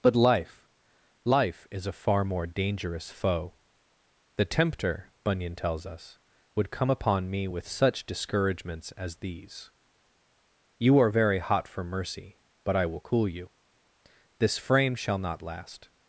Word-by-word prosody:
But 125 - +7
life! 120 -8 +4 0.6
Life - - +2
is 95 -1 -8
a 100 - -2
far 100 +1 +1
more 90 -3 -3
dangerous 90 -3 -4
foe. - - -2 0.8
'The - - +3
tempter,' 160 -1 0
Bunyan 90 -4 -2
tells 85 -2 -3
us, 85 -4 -14 0.4
'would 105 -2 0
come 130 0 +1
upon 100 -8 +2
me 95 0 -3
with 90 -2 -7
such - - +2
discouragements 90 -4 -2
as 90 -3 -8
these: 95 +1 -11 1.1
"You 130 +4 +8
are 115 - +7
very 105 -3 +4
hot - - 0
for 95 - -7
mercy, 90 -1 -7 0.3
but 95 - +1
I 95 -3 +3
will 80 - -7
cool 115 -4 +1
you. 90 +1 -10 0.9
This - - +3
frame 135 -1 +4
shall 100 -3 -1
not 85 -4 -5
last. - - -12
95 Hz, 145 wpm, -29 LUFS, 90-105 Hz, 1.1 s, You